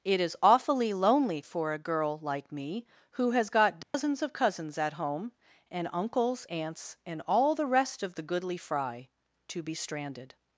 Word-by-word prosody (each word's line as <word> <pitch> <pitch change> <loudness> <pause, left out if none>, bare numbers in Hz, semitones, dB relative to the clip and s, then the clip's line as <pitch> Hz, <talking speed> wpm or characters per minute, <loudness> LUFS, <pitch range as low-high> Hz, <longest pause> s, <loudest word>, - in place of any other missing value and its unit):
It 195 -1 +3
is 175 -2 -1
awfully 240 -3 +6
lonely 195 - +4
for 155 +1 -3
a 155 0 -7
girl 155 -2 -1
like 140 -1 -5
me, 155 +12 -7 0.2
who 245 -1 +1
has 235 -3 +2
got 215 -7 +5
dozens 290 0 -2
of 300 -3 -2
cousins 165 - -1
at 150 -1 0
home, 160 +9 -5 0.4
and 175 -1 -4
uncles 235 +7 -1
aunts 160 -1 -7
and 165 -2 -8
all 285 +6 +4
the 310 -2 -1
rest 265 -2 +2
of 185 -2 -5
the 160 - -8
goodly 180 +2 -3
fry, 130 -6 -4 0.4
to 175 -3 -7
be 160 0 -6
stranded. 140 -5 -7
175 Hz, 175 wpm, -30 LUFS, 155-240 Hz, 0.4 s, awfully